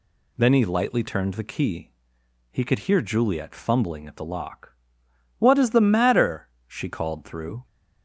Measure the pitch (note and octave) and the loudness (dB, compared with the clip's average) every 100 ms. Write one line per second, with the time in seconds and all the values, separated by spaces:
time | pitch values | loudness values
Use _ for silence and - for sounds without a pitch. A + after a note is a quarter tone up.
0 | _ _ _ - A#2+ C#3 G2 F2+ F#2+ - | _ _ _ 2 4 4 4 0 0 -2
1 | E2+ G2+ F#2+ G2 G#2 - C3+ E2 - _ | -2 -2 -2 -4 -8 -4 -2 -4 -10 _
2 | _ _ _ _ _ - A#2+ A#2+ - G3 | _ _ _ _ _ -6 -2 -2 2 0
3 | G2+ A2 A2+ D#2+ D2 - - B2 F2+ D2+ | 2 0 0 -2 -8 -8 -2 0 0 -6
4 | D2+ - D#2+ F2 D#2+ - - _ _ _ | -12 -12 -8 -6 -8 -12 -20 _ _ _
5 | _ _ _ _ A#3 C4+ B3 A#3 G3+ G#3+ | _ _ _ _ 4 4 4 4 4 4
6 | B3 G#3+ G2+ D#2+ _ _ _ - F#2 - | 4 4 2 -2 _ _ _ -10 -10 -4
7 | E2 D2+ - E2 D#2+ A2+ - _ _ _ | -6 -6 -10 -10 -8 -10 -14 _ _ _